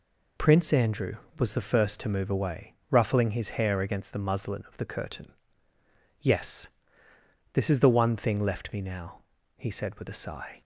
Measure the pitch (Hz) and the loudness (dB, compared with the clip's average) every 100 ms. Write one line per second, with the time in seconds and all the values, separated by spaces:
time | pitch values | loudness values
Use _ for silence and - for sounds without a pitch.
0 | _ _ _ _ - 160 - 139 113 110 | _ _ _ _ 6 6 6 2 2 -2
1 | 95 110 - - 123 - - 120 104 - | -6 -8 -16 -2 -2 -2 0 2 2 0
2 | 110 98 95 98 95 82 - _ _ 127 | -2 -2 -2 -2 -2 -6 -14 _ _ 2
3 | 113 127 117 110 107 - 110 98 98 98 | 4 2 2 -2 -4 -2 0 0 -2 -4
4 | - 107 98 95 - 98 - - 113 - | -6 -6 -2 -2 -4 -8 -10 -10 -8 -6
5 | - - - _ _ _ _ _ _ _ | -8 -12 -16 _ _ _ _ _ _ _
6 | _ _ 139 101 - - - _ _ _ | _ _ 0 2 0 -6 -8 _ _ _
7 | _ _ _ _ _ - 110 135 135 120 | _ _ _ _ _ -2 2 6 6 6
8 | 117 113 117 104 101 92 - 104 95 92 | 4 2 -2 0 0 -2 -8 -8 -8 -8
9 | 85 - _ _ _ _ 117 - 101 - | -12 -16 _ _ _ _ -6 -4 -6 -8
10 | 98 - - 73 - - | -8 -6 -6 -10 -12 -14